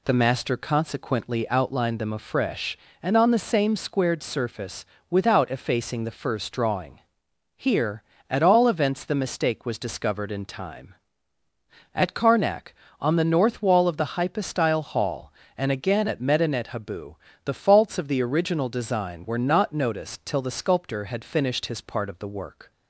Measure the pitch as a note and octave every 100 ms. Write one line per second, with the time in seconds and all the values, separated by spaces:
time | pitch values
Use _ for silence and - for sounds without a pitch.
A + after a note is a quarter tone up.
0 | - B2+ A#2+ B2 - B2 - D3+ D#3 C#3
1 | - B2 - A#2 A2+ B2+ C3 C3 A#2 A2+
2 | G#2+ G#2+ - D3 G2 - - - - _
3 | F3 A3+ A#3 A#3 - G#3+ G#3 G#3+ - G3+
4 | F3 E3 - C#3+ A#2+ - F#2+ - - _
5 | _ F3+ A3 F#3+ C3 C#3 - A#2+ - A#2
6 | A2+ - C3+ G#2+ - - A2+ G2+ D#2 -
7 | _ _ _ _ _ _ C4+ F#3+ A2 G#2+
8 | _ _ _ C3+ E3 A3+ B3 E3+ C3+ C3+
9 | - C#3+ C3 - C#3 A2+ A#2 A2+ A#2+ -
10 | A2+ G2+ G2+ G2+ F#2+ - F2+ C2 F#2 -
11 | _ _ _ _ _ _ _ _ _ -
12 | F3+ - A3+ A3+ C3 E2+ - _ - _
13 | C#3+ E3 D#3+ E3 A3 - G3+ F3+ F3+ D3+
14 | D3+ - F3+ G#3+ G3 - D#3+ D#3+ D3+ B2+
15 | G2 D2+ - _ - - C3+ C3+ F#3 G3+
16 | F#3 F#2 B2+ D3+ D#3+ C3 A2+ A#2+ G#2+ F#2
17 | C#2+ - - _ - C3+ - G#3 A3 -
18 | C#3+ C3+ B2 D3 F3+ E3 B2+ B2 A2+ A#2
19 | F#2 E2+ F2+ A#2 B2+ E3 G3+ D3+ B2+ G2+
20 | E2 - - C#3+ B2+ - - F3+ - G#2+
21 | G2+ A#2 - D#3 C3+ B2 - A#2 - A2+
22 | G2+ F#2 G2+ G2+ F2 _ - _